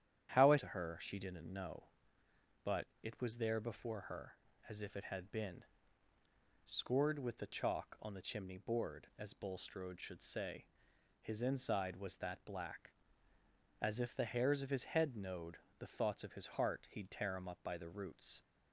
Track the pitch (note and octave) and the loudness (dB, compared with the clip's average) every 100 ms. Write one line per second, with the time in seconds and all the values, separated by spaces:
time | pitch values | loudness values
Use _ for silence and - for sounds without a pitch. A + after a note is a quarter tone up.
0 | _ _ - B2+ C#3 D3 F2+ G2 E2+ E2+ | _ _ 2 10 10 10 4 -2 -2 -4
1 | - G2+ F#2 F2+ F2 F#2+ F2+ D#2 - _ | -4 -4 -4 -6 -6 -6 -4 -8 -12 _
2 | _ _ _ _ _ _ G2+ F#2 - _ | _ _ _ _ _ _ 0 0 -2 _
3 | A2 - A#2+ A#2 A2 A2+ A2+ - A#2 A2 | -10 -4 -4 0 2 2 -2 -4 -4 -4
4 | - F2 - - - _ - G#2+ G#2 G2+ | -4 -8 -8 -16 -20 _ -10 -6 -4 -6
5 | - F#2+ F#2+ A2 G#2 F2+ - _ _ _ | -4 -6 -2 -2 -2 -6 -16 _ _ _
6 | _ _ _ _ _ _ - - - B2+ | _ _ _ _ _ _ -6 -6 0 2
7 | D3 D3 B2 - G#2+ - A#2+ E2+ - - | 4 2 -2 -2 -6 0 2 2 -4 -8
8 | G#2+ G2 - A2 F#2+ F#2 - A#2 F#2 D2 | -6 -4 -4 -4 -4 -6 0 2 0 -4
9 | - - G#2 - G2 F#2 - - F#2 F2+ | -14 -10 -8 -4 -4 -4 -6 -6 -6 -6
10 | - F2+ - A2+ F#2+ - - _ - _ | -8 -6 -4 -2 -2 -4 -12 _ -20 _
11 | _ _ - A2 B2 C3+ - G2+ F#2 F#2+ | _ _ -4 0 2 2 2 2 2 -2
12 | G2 - F2+ F#2 - F#2+ E2+ - - _ | -4 -2 -4 -4 -6 -4 -4 -6 -14 _
13 | _ _ - - _ _ _ _ A2 G#2+ | _ _ -20 -20 _ _ _ _ 0 2
14 | A#2+ - A#2 A#2+ C3 C#3+ C3+ C3+ - D#3+ | 0 0 0 4 4 4 2 2 4 4
15 | D#3 A#2 F#2+ F#2 E2+ E2+ - _ G2+ - | 4 2 -2 -2 -4 -10 -18 _ -12 2
16 | A2 G2+ G2 - - - A#2 E2+ - - | 2 2 -6 -4 -4 2 2 2 -6 -8
17 | F#2+ - G2+ F#2+ F#2 F2 F2+ F2 E2+ F#2+ | -6 -2 -2 0 -4 -6 -4 -4 -4 -4
18 | F#2+ - - - _ _ _ | -6 -6 -8 -8 _ _ _